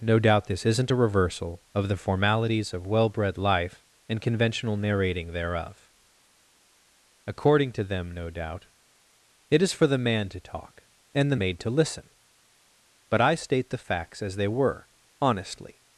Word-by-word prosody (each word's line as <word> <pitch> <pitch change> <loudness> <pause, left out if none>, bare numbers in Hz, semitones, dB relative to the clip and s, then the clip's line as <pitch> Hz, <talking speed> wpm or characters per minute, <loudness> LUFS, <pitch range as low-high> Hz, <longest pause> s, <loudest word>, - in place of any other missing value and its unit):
No 110 0 +5
doubt 110 -2 +5
this 100 -2 -4
isn't 125 +4 +2
a 130 - +4
reversal 90 -7 +1
of 100 0 -1
the 100 - 0
formalities 105 +4 +1
of 90 0 -8
well 110 +2 +3
bred 100 -2 -2
life 95 -2 0 0.2
and 110 -1 -3
conventional 115 -2 0
narrating 95 -4 -1
thereof. 85 -1 -6 1.4
According 145 -4 +3
to 110 - -3
them, 90 -3 -6
no 85 -1 -9
doubt, 80 -1 -10 0.8
it 150 +4 +5
is 195 - +3
for 160 - +5
the 140 -3 +2
man 110 -5 0
to 90 -1 -12
talk - - -15 0.3
and 140 0 +3
the - - +3
maid 95 -8 0
to 110 - -4
listen; 155 +4 0 1.0
but 110 +1 +3
I 155 +7 +5
state 135 -5 -2
the 130 - -5
facts 85 -5 -6
as 100 -3 -6
they 100 0 -1
were, 125 +6 -1 0.3
honestly. - - -2
105 Hz, 160 wpm, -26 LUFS, 90-115 Hz, 1.4 s, No